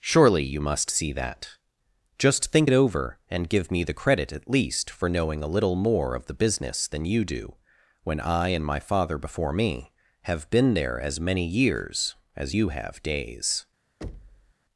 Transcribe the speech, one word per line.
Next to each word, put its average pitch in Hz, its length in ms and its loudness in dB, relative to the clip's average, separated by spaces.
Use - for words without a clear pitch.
Surely 113 420 6
you 69 160 -2
must 73 300 0
see 78 240 -2
that. 64 340 -6
Just - 340 2
think 151 200 4
it 131 60 4
over, 90 460 2
and 87 200 -2
give 92 220 0
me 87 120 2
the 76 100 -2
credit 95 380 0
at - 180 -12
least - 400 0
for - 200 -2
knowing 78 340 0
a 76 60 -4
little 95 260 2
more 90 400 0
of 62 120 -8
the 73 80 -10
business 104 520 -2
than 78 180 -6
you 107 200 0
do, 58 300 -8
when 76 160 -2
I 85 280 0
and 85 160 0
my 73 140 -2
father 82 400 -2
before 76 340 -4
me, 90 400 -2
have 82 280 -4
been 123 240 6
there 62 260 -2
as 69 180 -4
many 90 280 0
years 85 680 -2
as 71 180 -6
you 104 180 2
have 57 320 -8
days. 65 640 -4